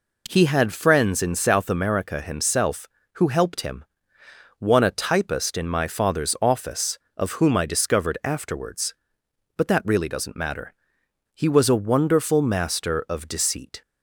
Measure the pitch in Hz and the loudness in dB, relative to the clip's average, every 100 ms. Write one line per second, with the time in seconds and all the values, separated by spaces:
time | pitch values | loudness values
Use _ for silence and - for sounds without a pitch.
0 | _ _ - 190 160 147 113 - 160 156 | _ _ 0 4 4 4 0 2 4 6
1 | 107 87 90 85 - 98 - 87 98 104 | 4 0 -2 0 2 2 2 -2 0 -2
2 | 92 76 76 76 - 131 92 - - _ | -4 -8 -8 -4 -2 0 0 -4 -14 _
3 | _ - 165 147 175 - - 65 - _ | _ -2 0 2 0 -2 -8 -10 -18 _
4 | _ _ - - - _ 104 123 110 - | _ _ -20 -20 -20 _ 2 4 4 0
5 | - 180 196 73 - 90 85 85 82 - | -2 -2 0 -4 -4 -4 -4 -2 -4 0
6 | 101 82 73 - 117 127 - - - - | 0 0 -4 -2 0 0 -4 -6 -6 -8
7 | _ - 95 - 160 107 82 85 - 110 | _ -6 -6 2 2 2 0 -2 0 0
8 | 82 76 135 151 - 71 58 - - _ | 0 -4 -6 -6 -8 -10 -10 -8 -10 _
9 | _ _ _ _ _ - - 190 101 107 | _ _ _ _ _ -6 0 0 2 0
10 | 78 69 - - 80 65 62 _ _ _ | 0 -6 -8 -6 -6 -6 -12 _ _ _
11 | _ _ _ _ 160 143 127 120 104 131 | _ _ _ _ 4 4 6 2 2 2
12 | 156 160 - 151 139 95 85 - 85 80 | 4 2 2 2 2 0 -2 -4 -2 -4
13 | - 82 78 80 - - 64 - _ _ | -2 -8 -6 -4 -4 -4 -12 -20 _ _